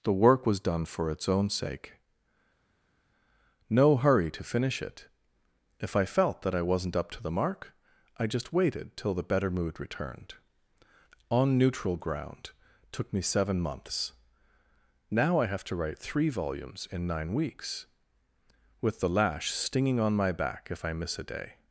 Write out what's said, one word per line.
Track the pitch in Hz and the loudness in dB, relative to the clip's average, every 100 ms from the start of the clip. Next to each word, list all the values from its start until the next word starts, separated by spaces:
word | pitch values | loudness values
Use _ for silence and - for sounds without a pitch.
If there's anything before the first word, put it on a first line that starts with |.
The | - | 0
work | 95 113 131 | 6 8 8
was | 113 98 | 4 0
done | 92 85 | 0 -2
for | 80 - 80 | -4 -2 -2
its | 78 - | -2 0
own | 95 101 | 2 2
sake. | - - 69 - - _ _ _ _ _ _ _ _ _ _ _ _ _ _ _ _ _ | -2 -6 -8 -14 -20 _ _ _ _ _ _ _ _ _ _ _ _ _ _ _ _ _
No | 110 147 | 6 6
hurry | 135 143 123 82 | 6 6 4 2
to | - | -4
finish | - - 131 - | -4 0 0 -4
it; | 50 - - _ _ _ _ _ _ _ | -10 -12 -20 _ _ _ _ _ _ _
if | - | -2
I | 104 | 0
felt | 95 - 175 - | 2 2 2 2
that | 98 | -2
I | 90 87 | 0 2
wasn't | 92 92 87 | 0 2 -2
up | 85 | -4
to | - | -8
the | 80 | -4
mark, | 87 156 190 - _ _ _ _ - | -2 -2 -4 -14 _ _ _ _ -6
I | 113 | -2
just | 120 - | -2 -2
waited | 170 180 - 82 - | 0 0 -2 -12 -6
till | 107 | -2
the | 90 - | -2 0
better | 95 95 | 0 2
mood | 90 82 78 | 0 -2 -6
returned. | 71 - 71 64 - - _ _ _ _ _ _ _ - _ | -12 -8 -8 -10 -18 -20 _ _ _ _ _ _ _ -20 _
"On | 120 135 127 | 2 4 6
Neutral | 131 - 98 | 4 4 -2
Ground" | 87 82 73 73 - - - _ _ _ | -2 -2 -4 -6 -14 -18 -20 _ _ _
took | - - | -8 -2
me | 101 | -2
seven | - 107 98 92 | 0 0 2 2
months; | 80 65 - - - - _ _ _ _ _ _ _ _ _ | 0 -4 -8 -8 -8 -10 _ _ _ _ _ _ _ _ _
now | 107 147 175 | 0 2 2
I | |
have | 107 98 | 0 -2
to | - 87 | -4 -4
write | 78 76 | -4 -6
three | - 147 156 | -4 0 0
volumes | 113 73 71 69 - - | 0 -4 -4 -8 -12 -10
in | 90 87 | -4 -4
nine | 80 80 | -4 -2
weeks, | 117 160 - - - - _ _ _ _ _ _ _ _ _ | -2 -4 -6 -12 -12 -14 _ _ _ _ _ _ _ _ _
with | 113 - | -4 0
the | 90 | 0
lash | 92 104 76 - | 2 0 -2 -6
stinging | - - 131 135 123 | -4 -2 0 0 2
on | 110 104 | 2 2
my | 95 | 0
back | 82 65 - - | 0 -4 -6 -10
if | 85 | -8
I | 82 | -6
miss | 82 76 - | -4 -6 -6
a | |
day. | - - - - _ | -8 -10 -10 -18 _